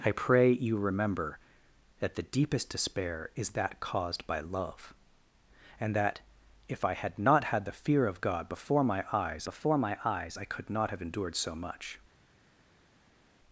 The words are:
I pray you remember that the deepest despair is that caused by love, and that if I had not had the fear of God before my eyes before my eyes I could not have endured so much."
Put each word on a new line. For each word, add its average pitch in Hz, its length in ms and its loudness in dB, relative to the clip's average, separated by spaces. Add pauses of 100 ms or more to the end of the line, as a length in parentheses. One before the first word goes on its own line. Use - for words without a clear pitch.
I 107 80 4
pray 127 400 6
you 117 260 2
remember 98 600 0 (600)
that 101 160 -2
the - 80 -4
deepest 135 460 0
despair 87 680 -4
is - 160 -4
that - 280 -2
caused - 460 -2
by 80 140 -2
love, 87 540 -6 (880)
and 107 160 -2
that 104 260 2 (460)
if - 160 -4
I 92 100 2
had - 260 -6
not 131 260 6
had 104 200 0
the 95 80 -6
fear 143 340 2
of 92 160 -4
God 85 260 0
before 143 360 0
my 98 280 2
eyes 82 360 -2
before - 340 0
my 104 260 0
eyes 98 340 -2
I 98 80 -8
could - 240 -10
not 107 220 0
have 90 100 -6
endured 87 340 -4
so - 200 -4
much." - 440 -10 (1500)